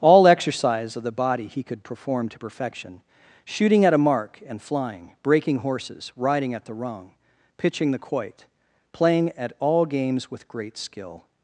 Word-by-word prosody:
All 180 +4 +10
exercise 115 -9 +3
of 120 - -8
the 120 - -4
body 125 -1 -2
he 135 +5 -7
could 120 -4 -10
perform 120 0 -4
to - - -19
perfection 90 0 -10 0.4
shooting 215 -1 +4
at 175 -3 +7
a - - +6
mark 140 -8 +1
and 110 -5 -11
flying, 120 -12 -6
breaking 150 0 +3
horses, 130 0 -6
riding 135 0 0
at 110 - -10
the 115 - -11
rung, 110 -5 -9 0.5
pitching 165 -4 0
the 130 - -1
quoit, - - -7 0.5
playing 170 0 +3
at 120 -2 -7
all 165 +4 +3
games 130 -3 -2
with - - -14
great 110 -1 -10
skill. 90 -6 -11
130 Hz, 170 wpm, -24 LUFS, 115-150 Hz, 0.5 s, All